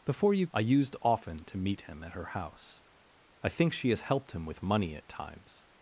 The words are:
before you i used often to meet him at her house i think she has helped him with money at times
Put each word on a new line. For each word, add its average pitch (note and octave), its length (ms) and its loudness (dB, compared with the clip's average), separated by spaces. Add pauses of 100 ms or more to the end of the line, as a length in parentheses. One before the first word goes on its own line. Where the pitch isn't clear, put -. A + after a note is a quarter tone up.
before G3+ 300 4
you F#3+ 200 2
i - 60 2
used C3 420 4
often F2+ 440 0
to - 120 -8
meet G2 240 0
him D#2+ 220 -14
at D#2+ 80 -12
her F2+ 260 -8
house - 460 -10 (580)
i G#2+ 80 0
think E3+ 240 2
she - 160 0
has A2 120 4
helped - 320 0
him E2 120 -6
with D#2 160 -8
money F#2 340 2
at - 140 -16
times - 560 -14 (160)